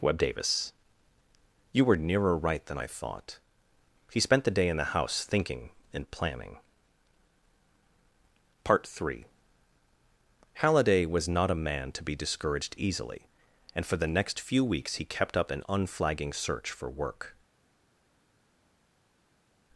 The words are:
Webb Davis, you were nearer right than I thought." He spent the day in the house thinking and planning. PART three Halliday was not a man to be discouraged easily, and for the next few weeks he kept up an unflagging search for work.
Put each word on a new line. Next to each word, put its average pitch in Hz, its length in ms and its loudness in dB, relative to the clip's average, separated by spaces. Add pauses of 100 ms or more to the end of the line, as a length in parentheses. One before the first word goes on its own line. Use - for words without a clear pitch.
Webb 76 160 2
Davis, - 560 0 (960)
you 131 140 6
were 117 100 8
nearer 87 400 2
right 80 300 -2
than 71 140 -6
I 60 100 -6
thought." - 520 -10 (720)
He 113 80 0
spent 135 240 4
the 117 60 4
day 92 180 4
in 82 80 2
the - 180 -2
house - 300 0
thinking 76 460 -2 (220)
and 71 160 -6
planning. 60 500 -6 (2000)
PART - 240 6
three 65 400 -6 (1300)
Halliday 113 520 4
was 82 220 0
not 87 240 2
a 82 140 0
man 69 260 -4
to 80 140 -12
be 76 100 -2
discouraged 73 640 -4
easily, 69 440 -4 (520)
and 85 100 -2
for 95 120 -2
the 82 100 0
next 85 320 0
few 131 240 0
weeks 92 320 -2
he - 100 -6
kept - 320 -2
up 85 140 0
an 71 160 -6
unflagging 78 640 -2
search - 380 -6
for - 180 -10
work. 65 480 -8 (2500)